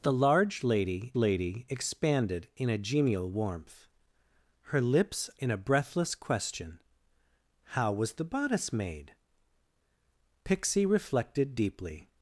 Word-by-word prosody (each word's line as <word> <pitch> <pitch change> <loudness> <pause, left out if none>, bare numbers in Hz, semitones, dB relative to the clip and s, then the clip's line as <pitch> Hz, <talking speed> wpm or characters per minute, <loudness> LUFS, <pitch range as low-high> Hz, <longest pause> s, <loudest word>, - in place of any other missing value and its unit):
The 140 - +4
large 145 +10 +4
lady 105 -1 0
lady 100 0 0
expanded 130 - -1
in 130 -2 -2
a 110 - +1
genial 105 -4 +1
warmth. 95 -5 -6 0.8
Her 140 -3 +2
lips 150 +12 +2
in 130 -3 -2
a 110 - -1
breathless 140 - +1
question 85 -1 -4 0.8
"How 105 - -1
was 110 +2 -2
the 160 - -5
bodice 265 - -1
made?" 85 -10 -5 1.3
Pixie 195 +1 +2
reflected 140 - +1
deeply. 95 -8 -4
120 Hz, 115 wpm, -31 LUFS, 100-145 Hz, 1.3 s, The